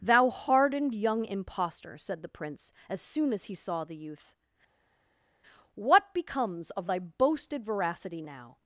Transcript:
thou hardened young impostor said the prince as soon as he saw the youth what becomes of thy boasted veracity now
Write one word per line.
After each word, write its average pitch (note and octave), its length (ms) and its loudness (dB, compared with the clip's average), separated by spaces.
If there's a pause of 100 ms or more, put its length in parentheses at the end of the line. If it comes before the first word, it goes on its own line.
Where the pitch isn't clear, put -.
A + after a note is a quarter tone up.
thou A#3+ 280 6
hardened C#4 640 2
young A3 300 0
impostor F#3 720 -6
said E3 240 -4
the D#3+ 120 -14
prince D3+ 380 -8 (160)
as - 140 -4
soon D4+ 300 0
as G3 100 -4
he G3 120 -8
saw E3 280 -4
the D#3+ 120 -10
youth D3+ 400 -14 (1400)
what C#4 400 4
becomes G#3+ 560 -2
of F3+ 180 -6
thy F#3 140 0
boasted G3+ 680 0
veracity F3 560 -4
now C3 340 -14 (100)